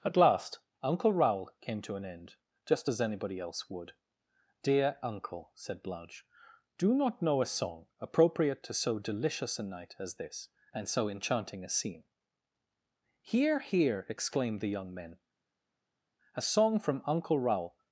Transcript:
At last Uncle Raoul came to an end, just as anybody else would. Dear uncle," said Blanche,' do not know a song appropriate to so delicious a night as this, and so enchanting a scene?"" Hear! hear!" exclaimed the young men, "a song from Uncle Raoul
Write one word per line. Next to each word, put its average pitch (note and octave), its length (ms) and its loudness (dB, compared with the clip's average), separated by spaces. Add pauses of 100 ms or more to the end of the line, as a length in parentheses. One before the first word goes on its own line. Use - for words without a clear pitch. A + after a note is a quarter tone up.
At - 140 2
last C#3+ 420 6 (220)
Uncle F3+ 320 2
Raoul A2 380 2 (100)
came G#2+ 220 -4
to G#2+ 120 -6
an G2 80 -6
end, F2 320 -12 (300)
just - 240 2
as A#2 140 0
anybody G2+ 360 -2
else E2+ 320 -8
would. F2 240 -10 (680)
Dear C#3 400 2
uncle," G2 520 -8
said - 280 -10
Blanche,' E2+ 440 -10 (520)
do G3+ 160 4
not C4+ 280 0
know D3 200 2
a A#2 40 2
song E2+ 400 -6 (140)
appropriate D#3+ 640 2
to A2 100 -12
so A2 260 -2
delicious A#2 580 -4
a A2 60 -6
night F2+ 340 -10
as F#2 180 -8
this, - 340 -10 (220)
and G#2 140 -6
so A2 220 0
enchanting G2+ 560 -4
a F2 40 -12
scene?"" - 360 -4 (1160)
Hear! C#4+ 360 2
hear!" C3+ 500 2
exclaimed A2+ 520 -2
the G#2+ 80 -2
young F#2+ 240 -4
men, E2+ 240 -12 (1200)
"a B2+ 60 -4
song A3 380 2
from C3+ 260 -2
Uncle D#3 340 2
Raoul G#2 380 0 (140)